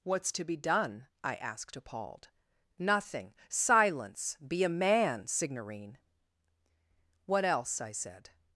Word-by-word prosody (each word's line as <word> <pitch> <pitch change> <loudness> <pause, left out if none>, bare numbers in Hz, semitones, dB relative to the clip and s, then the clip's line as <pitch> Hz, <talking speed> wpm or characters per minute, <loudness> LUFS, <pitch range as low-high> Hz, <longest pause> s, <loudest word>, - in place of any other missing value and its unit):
"What's 190 0 0
to 175 - -3
be 170 0 -4
done?" 130 -7 0 0.2
I - - -2
asked, - - -8
appalled. - - -12 0.5
"Nothing. 200 - 0 0.2
Silence! 195 - +4
Be 170 +7 0
a 185 - +3
man, 195 +5 +2
signorine." 110 -6 -4 1.3
"What 195 0 +2
else?" 125 -9 +1
I 110 - -9
said. 95 -3 -8
170 Hz, 120 wpm, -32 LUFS, -, 1.3 s, Silence